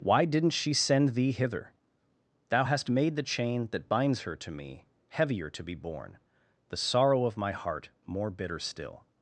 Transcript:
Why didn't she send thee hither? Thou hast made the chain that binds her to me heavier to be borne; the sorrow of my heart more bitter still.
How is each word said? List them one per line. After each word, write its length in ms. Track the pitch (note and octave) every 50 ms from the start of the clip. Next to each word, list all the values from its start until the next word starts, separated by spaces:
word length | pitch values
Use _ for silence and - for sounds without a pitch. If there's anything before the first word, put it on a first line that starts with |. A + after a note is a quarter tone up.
| -
Why 220 | G2 G#2 C3 F3
didn't 240 | E3 C#3+ D#3 D#3+ E3+
she 240 | D3+ - - D3+ D3
send 360 | - - - C#3 C3+ C#3+ C#3
thee 220 | A2+ A#2+ B2+ C3+
hither? 420 | B2 - C3 A#2+ A2+ - - - _ _ _ _ _ _ _ _ _ _ _ _ _ _ _ _
Thou 140 | A2+ B2
hast 260 | C3+ B2+ D3 C3+ - -
made 280 | B2 B2+ D3 E3 D#3
the 60 | D3
chain 460 | C#3 - - - A#2+ A#2+ A#2+ A#2+ A#2 A2
that 180 | - F2 - _
binds 320 | A2 A#2 C3+ C#3+ B2+ -
her 120 | - F#2 D#2+
to 160 | - - F2+
me 360 | D#2+ C#2+ C#2+ C#2 C2 - _ _ _ _ _
heavier 420 | _ - - D#3+ C#3 B2 F#2+ D#2+ D#2
to 140 | - - E2+
be 100 | F2 F2
borne; 460 | C#2 B1+ E2+ D#2+ C#2+ G1+ G1+ F#2+ - _ _ _ _ _ _ _ _ _ _
the 60 | -
sorrow 500 | - - - - B2 C3+ C#3 C#3 B2+ B2
of 100 | A#2 G#2+
my 160 | G#2+ G2+ G2+
heart 380 | F#2 - - F2 D#2+ D2 - - _ _ _
more 240 | - F2+ F#2+ G#2 G#2+
bitter 300 | F#2 F#2 F#2+ F2 E2+ D#2
still. 460 | - - - - D2 G#1 G1+ - _ _ _ _